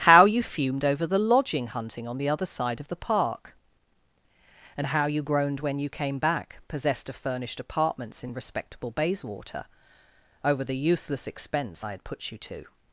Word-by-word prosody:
How 170 +1 +13
you 220 +4 +3
fumed 135 - -2
over 145 +3 +2
the 195 +3 +2
lodging 215 - +3
hunting 115 0 -6
on 120 +1 -6
the 140 +1 -2
other 150 +6 0
side 120 -7 0
of 145 - -11
the - - -6
Park! - - -1 1.2
and 145 -1 -3
how 150 0 +2
you 150 +1 -1
groaned 145 -1 0
when 145 -1 -2
you 145 0 -3
came 140 -1 -4
back, 160 +4 -1
possessed 145 -3 +1
of 135 - -7
furnished 125 -3 -5
apartments 130 -3 -2
in 125 -1 -8
respectable 125 -1 -2
Bayswater, 150 - -3 0.8
over 140 -2 +2
the 135 0 -4
useless 145 -2 +2
expense 110 - 0
I 105 - -6
had 95 -2 -13
put - - -8
you - - -13
to! - - -10
140 Hz, 175 wpm, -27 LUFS, 125-155 Hz, 1.2 s, How